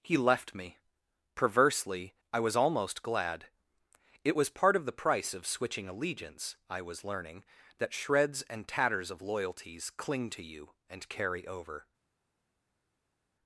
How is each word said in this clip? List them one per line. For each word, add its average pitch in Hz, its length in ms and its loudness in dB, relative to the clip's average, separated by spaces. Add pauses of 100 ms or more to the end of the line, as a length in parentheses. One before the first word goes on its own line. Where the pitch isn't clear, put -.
He - 140 2
left 123 380 4
me. 92 240 -10 (560)
Perversely, 104 800 4 (180)
I 117 60 2
was 113 160 2
almost 120 480 2
glad. 87 440 -2 (760)
It 151 120 2
was 147 160 4
part 196 260 4
of 165 100 0
the 120 80 -4
price 131 400 0
of 90 120 -10
switching 113 420 -4
allegiance, 95 680 -8 (140)
I 92 120 -4
was 87 220 -10
learning, 95 400 -6 (340)
that - 160 -4
shreds 143 500 2
and 110 220 -8
tatters 107 440 0
of 92 120 -10
loyalties 92 680 -4
cling 127 420 -4
to 95 120 -10
you 78 280 -14 (160)
and 92 220 -14
carry 90 380 -2
over. 82 400 -10 (1600)